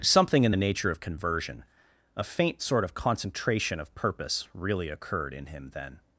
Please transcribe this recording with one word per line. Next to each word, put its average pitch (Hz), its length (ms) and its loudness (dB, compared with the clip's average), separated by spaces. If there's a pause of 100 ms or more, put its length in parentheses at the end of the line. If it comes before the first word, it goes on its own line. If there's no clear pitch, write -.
Something 156 420 6
in 110 60 6
the 98 80 4
nature 98 340 2
of 80 100 -4
conversion, 82 640 -4 (500)
a 104 80 -4
faint - 400 -2
sort 113 240 2
of 87 80 -8
concentration 107 880 -2
of 76 140 -10
purpose, - 580 -4
really 90 380 -2
occurred 73 440 -6
in 69 140 -10
him 69 260 -14
then. 67 280 -12 (180)